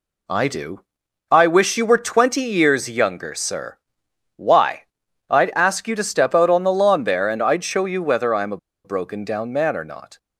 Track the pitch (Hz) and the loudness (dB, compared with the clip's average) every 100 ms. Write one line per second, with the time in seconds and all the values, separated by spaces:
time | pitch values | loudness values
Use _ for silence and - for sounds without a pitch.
0 | _ _ - 95 135 80 73 98 _ _ | _ _ -4 -2 -2 -4 -10 -14 _ _
1 | _ _ _ 156 170 175 196 - 226 233 | _ _ _ 4 6 4 2 -2 2 2
2 | - 226 247 262 254 196 151 135 123 117 | 4 2 2 0 -2 2 2 2 -2 0
3 | 104 87 82 71 - 82 62 - _ _ | 0 -2 -12 -8 -6 -6 -10 -16 _ _
4 | _ _ _ _ 101 160 76 - _ _ | _ _ _ _ 2 4 4 -4 _ _
5 | _ _ _ 135 175 - 180 185 - 214 | _ _ _ 0 2 0 -2 -2 -6 -6
6 | 202 - 131 170 175 175 185 190 202 180 | -4 0 2 2 4 2 2 2 2 2
7 | 104 90 101 110 113 175 - 196 190 185 | 0 -2 -2 -2 0 -2 -2 -4 -4 -4
8 | 160 117 120 107 101 98 _ _ 98 98 | -2 0 0 -2 -4 -8 _ _ _ -6
9 | 90 104 101 107 117 135 156 98 78 69 | -6 -8 -6 -6 -4 -4 -2 -4 -10 -16
10 | 65 - _ | -18 -20 _